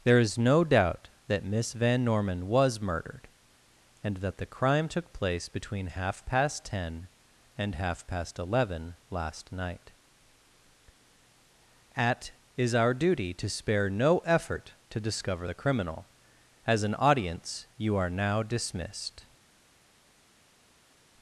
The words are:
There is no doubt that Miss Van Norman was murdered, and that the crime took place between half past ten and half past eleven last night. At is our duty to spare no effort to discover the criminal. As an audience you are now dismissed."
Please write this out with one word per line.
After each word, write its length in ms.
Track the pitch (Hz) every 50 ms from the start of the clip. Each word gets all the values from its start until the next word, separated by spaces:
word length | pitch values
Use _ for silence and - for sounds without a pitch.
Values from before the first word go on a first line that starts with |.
| -
There 160 | 123 120 123
is 180 | 117 104 -
no 260 | 117 117 123 139 165 175
doubt 460 | 151 139 113 92 85 - - - - _ _ _
that 180 | - 107 92 82
Miss 280 | 92 101 113 117 - -
Van 300 | 110 117 120 123 127 123
Norman 440 | 120 110 107 104 98 90 90 90
was 340 | 95 110 131 139 131 117 107
murdered, 460 | 104 95 82 80 - - - - - - _ _ _ _ _ _ _ _ _ _ _ _ _ _ -
and 140 | 104 101
that 220 | 90 95 92 - -
the 80 | 90
crime 400 | - - - 131 131 143 151 160
took 260 | 156 - 180 170 - -
place 340 | - 101 92 87 85 -
between 400 | - - 101 - - 107 98 95
half 380 | 90 - 95 92 95 - - -
past 400 | - 131 131 139 147 - - -
ten 420 | - - 98 87 82 82 82 92 - _ _ _ _ _ _ _ _ _
and 200 | - 104 101 90
half 320 | 76 95 90 85 - -
past 320 | - 95 87 82 - - -
eleven 560 | 87 87 110 127 127 101 87 80 80 85 87 _ _ _
last 400 | 95 87 80 78 - - - -
night. 400 | 98 95 92 90 87 - _ - - _ _ _ _ _ _ _ _ _ _ _ _ _ _ _ _ _ _ - _ _ _ _ _ _ _ _ _ _ _ _ _ _ _ _ _ _ _ _ -
At 360 | - 120 120 127 - - - - _ _ _ _
is 160 | - 123 117 117
our 220 | 117 113 120 127
duty 360 | 127 156 185 180 147 95 90 87
to 160 | - - 101
spare 420 | - - - - 107 104 101 98
no 320 | 98 101 127 151 175 - -
effort 480 | 165 165 156 - - 87 - - - - _ _ _
to 100 | - 120
discover 480 | 107 110 104 - - 104 92 85 87
the 120 | 90 85
criminal. 500 | - - 139 135 117 92 82 80 87 90 _ _ _ _ _ _ _ _ _ _ _ _
As 160 | - 113 107 104
an 100 | 104 104
audience 680 | - 123 143 147 135 95 85 82 - - - - - - _ _
you 200 | - 107 110 104
are 140 | 98 92 87
now 340 | 90 92 101 101 101 110 110
dismissed." 840 | 107 120 110 - - - 92 82 - - - - - _ - - - - _ _ _ _ _ _ _ _ _ _ _ _ _ _ _ _ _ _ _ _ _ _ _ _ _ _ _ _ _ _ _ _ _ _ _ _ -